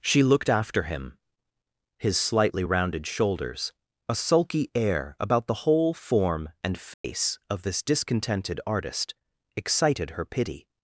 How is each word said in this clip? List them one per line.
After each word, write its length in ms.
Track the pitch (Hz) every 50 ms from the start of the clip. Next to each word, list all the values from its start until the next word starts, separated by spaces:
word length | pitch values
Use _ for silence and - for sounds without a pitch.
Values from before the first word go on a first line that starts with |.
She 220 | - - - 147 135
looked 260 | 127 139 143 - -
after 340 | 117 107 107 - - 107 78
him; 360 | 78 85 69 65 62 - _ _ _ _ _ _ _ _ _ _ _ _ _ _ _ _ _
his 180 | - 110 90
slightly 460 | - - - 113 110 107 - - 95
rounded 440 | 92 82 92 90 90 90 78 78 76
shoulders, 680 | - - - 113 101 95 - 71 62 60 - - - _ _ _ _ _ _ _
a 80 | - 117
sulky 560 | - - - 165 170 170 - - 156 143 - _
air 440 | 120 113 104 90 76 67 73 73 _
about 280 | - 101 123 117 -
the 200 | - 113 - -
whole 260 | 156 156 160 160 165 165
form 560 | - - - 131 107 95 90 82 78 80 76 - _ -
and 160 | 92 92 -
face 580 | - - - _ - 64 - - - - - _ _ _
of 140 | 104 92 -
this 180 | 98 92 -
discontented 800 | - - 151 - - - 131 110 - - 107 98 95 - 85 - -
artist, 480 | - 107 98 - 65 - - - - - _ _ _ _ _ _ _ _
excited 540 | - - - - - 165 151 139 - 82 -
her 120 | - - 80
pity. 460 | _ - - 120 - 69 65 _ _ _ _